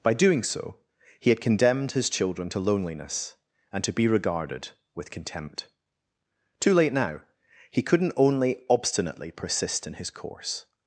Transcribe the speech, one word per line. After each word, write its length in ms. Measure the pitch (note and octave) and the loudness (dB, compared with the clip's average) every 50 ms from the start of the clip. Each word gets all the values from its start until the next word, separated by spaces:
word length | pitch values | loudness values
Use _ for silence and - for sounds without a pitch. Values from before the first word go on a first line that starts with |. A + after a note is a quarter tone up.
| _ | _
By 100 | A2+ A#2 | 2 2
doing 300 | A#2+ F3+ G3 F3 B2 G#2 | 4 4 4 4 2 0
so 340 | - - - - - - _ _ _ _ _ _ _ _ _ | -4 -6 -8 -8 -10 -14 _ _ _ _ _ _ _ _ _
he 100 | - A#2+ | 4 4
had 120 | A#2 - | 4 4
condemned 500 | - A#2+ A2 G2 B2 B2 B2+ C3+ C#3 C3 | 4 2 4 6 6 4 4 2 -2 -2
his 180 | - C3+ A#2+ - | -2 -2 -2 -2
children 400 | - - G2+ F#2 F2+ F#2 F2 F2 | -2 0 -2 -2 -2 -4 -8 -4
to 100 | - G2+ | -4 -2
loneliness, 760 | F#2+ G#2 G#2 G2+ F#2 E2+ D#2+ D2+ D2 D2 - - - - - _ _ _ _ _ _ _ | 0 0 0 0 0 -4 -8 -10 -10 -10 -8 -8 -10 -10 -16 _ _ _ _ _ _ _
and 120 | - G2 - | -6 -4 -4
to 80 | - | -2
be 140 | F#2+ A2+ A2+ | 0 2 2
regarded 640 | A2+ A2 G#2 E2+ F#2+ E2+ E2 D#2+ C#2+ C#2 B1+ - - _ _ _ _ _ | 4 4 2 2 0 -2 -2 -4 -6 -10 -12 -12 -16 _ _ _ _ _
with 160 | E2+ D#2+ - | -12 -12 -10
contempt. 560 | - F2 D#2+ - - E2 D2+ D2+ - - - _ _ _ _ _ _ _ _ _ _ _ _ _ _ _ _ _ _ _ | -12 -12 -12 -10 -10 -10 -12 -10 -12 -14 -16 _ _ _ _ _ _ _ _ _ _ _ _ _ _ _ _ _ _ _
Too 120 | - G3+ | 2 4
late 200 | F#3+ F3 D#3+ C#3+ | 6 6 4 4
now, 300 | B2+ C#3 A#2+ E2 D2+ D2 _ _ _ _ _ _ _ - - _ | 2 0 -2 -2 -4 -10 _ _ _ _ _ _ _ -20 -20 _
he 120 | - - | -2 -2
couldn't 320 | - - - E3+ F#3 E3+ - | 2 2 2 2 2 0 2
only 440 | - C3+ C#3 C#3 C3+ C3 B2+ - - - - | 4 4 4 4 2 0 0 0 -4 2 2
obstinately 600 | A#2+ A#2 - - - - F#2 D#2+ - - - E2+ | 2 2 2 -2 -2 -2 -4 -4 -6 -8 -12 -12
persist 560 | - - - E2+ - - F#2+ F2+ - - - | -10 -10 -8 -6 -4 -4 -4 -4 -6 -8 -8
in 80 | E2+ D2+ | -10 -12
his 160 | - F2 - | -10 -10 -12
course. 560 | _ - - - - - - - - - - _ _ _ _ | _ -12 -14 -14 -14 -12 -10 -10 -10 -10 -12 _ _ _ _